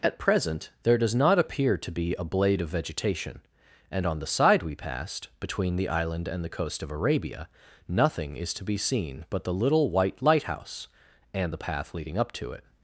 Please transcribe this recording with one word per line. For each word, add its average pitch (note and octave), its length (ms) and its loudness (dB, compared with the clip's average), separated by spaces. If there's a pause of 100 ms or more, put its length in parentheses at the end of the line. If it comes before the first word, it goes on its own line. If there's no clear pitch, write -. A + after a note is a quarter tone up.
At - 140 0
present D3+ 540 0 (100)
there A#2+ 160 6
does A2+ 160 2
not D3 240 6
appear C3+ 400 2
to - 140 -6
be E2+ 240 0
a F2+ 100 -4
blade F#2+ 360 4
of E2 80 -2
vegetation, E2+ 720 -4 (500)
and F#2 160 0
on D#2+ 100 0
the C#2 100 -6
side F#3 360 4
we D#2 120 -4
passed, C#2 520 -8 (120)
between F2+ 360 -2
the F#2 140 0
island E2 380 0
and F2 160 -2
the D#2+ 60 -6
coast - 320 -4
of D2 80 -6
Arabia, D#2+ 580 -2 (400)
nothing F2 480 0
is E2+ 200 -6
to - 80 -10
be G2+ 140 -2
seen E2 520 -4
but F#2+ 140 -2
the F2+ 100 -2
little B2+ 380 2
white F#2 300 2
lighthouse - 640 0 (480)
and F2+ 180 0
the D#2 60 -6
path D2 360 -6
leading D#2+ 240 -6
up A#2 160 -2
to B1+ 200 -8
it. - 100 -14 (200)